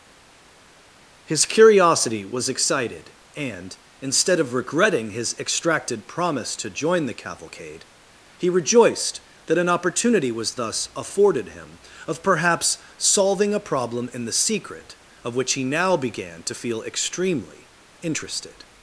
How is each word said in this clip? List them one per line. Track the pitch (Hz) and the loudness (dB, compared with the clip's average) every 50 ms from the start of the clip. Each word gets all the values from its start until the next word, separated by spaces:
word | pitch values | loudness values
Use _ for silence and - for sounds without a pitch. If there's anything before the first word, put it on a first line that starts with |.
| _ - - - - - - - - - - - - - - - - - - - - - - - - | _ -20 -20 -20 -20 -20 -20 -20 -20 -20 -20 -20 -20 -20 -20 -20 -20 -20 -20 -20 -20 -20 -20 -20 -6
His | - 160 147 - | -4 0 0 0
curiosity | - - 220 220 220 214 190 180 170 151 127 - 127 113 104 98 | 2 8 10 10 10 10 8 6 6 6 4 2 -2 -2 -4 -6
was | 95 113 127 117 131 | -6 -6 -4 -4 -4
excited, | 127 - - - 165 139 120 104 92 78 - - - - - - - | -2 -2 0 0 0 0 -2 -4 -6 -12 -16 -20 -20 -20 -20 -16 -12
and, | 151 147 127 101 90 92 92 - - - - - - | -8 -8 -8 -8 -10 -14 -14 -16 -18 -20 -20 -18 -10
instead | 131 135 131 - - 185 180 165 | -8 -2 -2 0 2 2 2 2
of | 156 123 120 | 2 0 -2
regretting | 127 120 - 135 156 202 220 175 120 110 110 | -4 -4 -2 0 2 2 2 2 0 -4 -4
his | 98 117 117 - - - | -8 -6 -6 -6 -8 -8
extracted | 123 - - - - 170 160 147 - - 123 107 - | -6 -4 -6 -2 0 0 0 0 -2 -6 -8 -8 -8
promise | - - 160 175 175 151 120 98 - - | -10 -6 -4 -2 -2 -2 -4 -6 -8 -10
to | - - 110 | -8 -10 -10
join | 92 - 139 160 180 175 151 | -8 -4 -2 0 0 0 -2
the | 117 101 | -4 -8
cavalcade, | - - 90 85 - 85 76 - - 85 78 76 - - - - - - - - - - - - | -10 -12 -12 -12 -12 -16 -18 -16 -16 -16 -16 -16 -18 -20 -20 -20 -20 -20 -20 -20 -20 -20 -20 -10
he | - - 180 | -2 -2 0
rejoiced | 175 185 151 - 208 240 220 160 104 - - - - - - - - - - | 0 0 0 6 8 8 8 8 4 0 -6 -6 -6 -10 -18 -20 -20 -20 -2
that | - 160 | 0 2
an | 175 175 175 | 2 4 2
opportunity | 175 170 - 180 170 - - 240 233 190 139 123 | 0 0 0 -2 -2 2 2 4 4 4 2 0
was | 110 113 110 - - | -2 -2 -4 -6 -4
thus | - 117 107 - - - - - | -4 -6 -4 -4 -6 -8 -8 -10
afforded | 135 127 - - 196 202 202 170 127 98 87 | -12 -10 -4 2 4 4 4 4 2 -4 -6
him | 82 85 80 76 82 - - - - - - | -14 -18 -18 -18 -20 -20 -20 -20 -20 -14 -8
of | - 160 - - | -8 -8 -2 0
perhaps | 196 185 151 170 175 170 - - - - - - - - | 2 2 4 4 2 2 2 0 -2 -2 -4 -8 -20 -12
solving | - - - - 208 190 196 196 180 208 202 208 | -2 0 2 2 4 4 2 2 2 0 0 0
a | 208 | -4
problem | 208 - 156 135 123 117 117 120 123 123 - | -4 -2 -2 -2 -2 -2 -4 -6 -6 -6 -8
in | 123 120 | -8 -8
the | 113 | -4
secret | - - - - 220 196 - - 90 80 - - - - - - - - - | -2 -2 0 0 -2 -4 -4 -10 -16 -16 -18 -20 -20 -20 -20 -20 -20 -10 -10
of | 123 120 | -4 -4
which | 131 127 - - | -2 -2 -2 -2
he | 139 131 | -2 -2
now | 131 143 160 180 190 180 | -2 0 0 2 2 2
began | 160 135 117 101 113 95 87 85 82 82 | 0 0 -4 -6 -8 -12 -12 -14 -12 -10
to | - | -10
feel | 117 - - 120 113 113 | -10 -6 -6 -6 -6 -6
extremely | 107 113 - - - - - - 180 190 170 127 95 - - - - - - - - - - - | -8 -8 -6 -6 -6 -6 -4 -2 -2 0 -2 -2 -4 -8 -18 -20 -20 -20 -20 -20 -20 -20 -20 -10
interested. | - 170 147 - - 92 - - - - - - - - - - | -8 -6 -6 -6 -8 -8 -10 -10 -12 -12 -20 -20 -20 -20 -20 -20